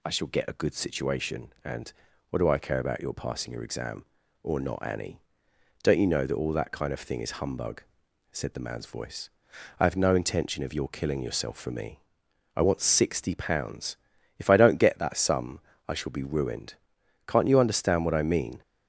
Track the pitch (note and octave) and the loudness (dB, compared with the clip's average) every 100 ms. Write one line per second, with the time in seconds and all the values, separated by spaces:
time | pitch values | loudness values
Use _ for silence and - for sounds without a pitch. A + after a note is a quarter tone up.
0 | D#2+ - D2 - - - D2+ - C#2 - | -6 -4 -2 -2 -4 -4 -6 -4 -8 -4
1 | C2+ C2+ - - A#1 _ - A#1 - _ | -4 -2 -4 -8 -12 _ -10 -8 -10 _
2 | _ _ _ F2 E2+ C#2 - C2 C2 - | _ _ _ 0 2 2 0 -2 -2 -4
3 | C2 - A#1+ A#1 - A#1+ A1+ - A#1+ G1+ | -6 -6 -8 -8 -8 -10 -8 -6 -8 -10
4 | - _ _ _ - D2 C2+ G1+ A1 G#1+ | -16 _ _ _ -4 -4 -4 -6 -6 -6
5 | G1+ - _ _ _ _ _ _ - E2 | -8 -14 _ _ _ _ _ _ 4 6
6 | G2 D#2 C2+ B1 D#2 D#2 - - C#2+ C2+ | 4 2 0 0 0 0 -2 -4 -4 -4
7 | - B1 A1+ - C#2+ B1+ A1+ A1 _ _ | -6 -6 -6 -6 -6 -6 -8 -10 _ _
8 | _ _ _ - C#2 C2+ A#1+ A1+ A1+ A#1 | _ _ _ -8 -8 -6 -8 -10 -12 -12
9 | A1+ - - _ _ - - - F2 F#2+ | -10 -12 -16 _ _ -20 -20 0 2 4
10 | F#2+ F#2 F2 E2+ - - C2+ D2 C2+ - | 4 4 2 -2 -2 -4 -4 -4 -6 -4
11 | D#2 C#2 A#1+ - A1+ - B1+ A#1 G#1+ - | -4 -2 -4 -4 -6 -8 -8 -8 -10 -14
12 | _ _ _ _ _ - E2+ - - - | _ _ _ _ _ 2 2 4 2 2
13 | - - - F2 - D#2 A1 A#1 - - | 2 0 -4 -6 -2 -2 -2 -8 -12 -12
14 | _ _ _ _ - G2 A2+ D2 A2 - | _ _ _ _ 6 10 10 8 4 4
15 | D#2 - - C#2 A#1+ C2+ _ _ - D#2 | -4 -2 0 0 -2 -12 _ _ -8 -6
16 | D2+ C2 C2+ D2+ B1+ A1+ - - _ _ | -4 -6 -2 -2 -2 -6 -12 -20 _ _
17 | _ _ - A#2 F2+ C3+ A#2 G2+ - E2+ | _ _ 2 2 6 6 6 2 2 2
18 | E2 D#2 D#2 E2+ A#1 C2 _ _ | 2 0 2 0 -2 -10 _ _